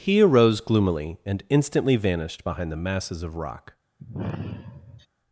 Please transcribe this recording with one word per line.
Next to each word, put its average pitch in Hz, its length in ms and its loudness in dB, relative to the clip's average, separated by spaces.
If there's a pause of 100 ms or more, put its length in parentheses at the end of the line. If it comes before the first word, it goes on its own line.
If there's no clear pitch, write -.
He 196 160 2
arose 117 420 6
gloomily, 90 640 0
and 98 240 -4
instantly 139 480 2
vanished 87 480 -4
behind 85 280 -6
the 78 60 -8
masses 92 460 -6
of 80 120 -10
rock. 76 380 -12 (1600)